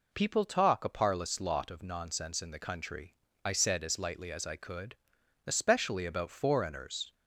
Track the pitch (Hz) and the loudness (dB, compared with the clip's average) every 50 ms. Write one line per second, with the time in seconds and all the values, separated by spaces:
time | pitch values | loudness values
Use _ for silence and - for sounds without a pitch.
0 | _ _ _ - 202 208 - 220 202 - - 180 196 185 131 - - 123 - - | _ _ _ 0 0 2 4 2 2 2 4 6 6 6 6 4 0 -6 2 4
1 | 110 104 95 87 87 - - - 98 90 78 71 67 - 92 85 - 90 87 85 | 4 4 4 2 0 -2 -4 -2 0 2 2 0 0 -4 -10 -10 -8 -6 -6 -6
2 | 85 85 - - 80 80 82 - - 82 78 78 - - 90 85 - - 78 73 | -6 -4 -4 -4 -4 -4 -6 -6 -6 -8 -10 -8 -6 -6 -6 -6 -6 -8 -8 -10
3 | 76 95 _ _ _ _ _ _ _ 98 98 - - 107 92 85 92 92 - - | -10 -14 _ _ _ _ _ _ _ -2 2 4 4 4 4 0 0 -4 -4 -2
4 | 95 85 80 82 90 87 80 85 - 82 80 - - - 90 87 95 120 - _ | -2 -4 -4 -6 -8 -8 -6 -6 -6 -6 -8 -10 -8 -8 -8 -8 -8 -10 -14 _
5 | _ _ _ _ _ _ _ _ _ - - - - - 233 254 - - 110 92 | _ _ _ _ _ _ _ _ _ -2 -2 0 4 4 4 4 4 -2 -2 -2
6 | 87 85 80 90 87 82 - - - 139 147 131 95 80 71 67 65 65 - - | -2 -2 -2 -2 -2 -2 -4 0 2 4 4 4 2 0 -4 -8 -10 -8 -8 -8
7 | - - _ _ _ | -8 -10 _ _ _